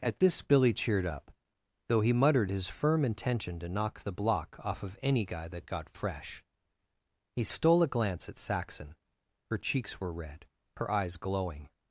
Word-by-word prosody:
At - - -2
this 185 -1 +6
Billy 130 -4 +5
cheered 100 -3 +1
up, 80 -5 -6 0.6
though 115 -2 +4
he 115 +3 +4
muttered 130 -4 +5
his 95 -2 -2
firm 150 - +2
intention 110 -6 -2
to 85 0 -8
knock 105 +4 -3
the 100 - -6
block 105 +5 -1
off - - -4
of 100 +1 -8
any 135 -6 +2
guy 85 -3 -7
that 85 0 -11
got - - -7
fresh. - - -7 0.9
He 120 - 0
stole 165 +8 +5
a - - +4
glance 110 - -1
at - - -10
Saxon. 75 +2 -2 0.6
Her - - -1
cheeks 130 -7 -2
were 90 -3 -4
red, 80 0 -11 0.3
her - - -4
eyes 95 -4 0
glowing. 90 -6 -4
100 Hz, 175 wpm, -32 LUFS, 85-125 Hz, 0.9 s, this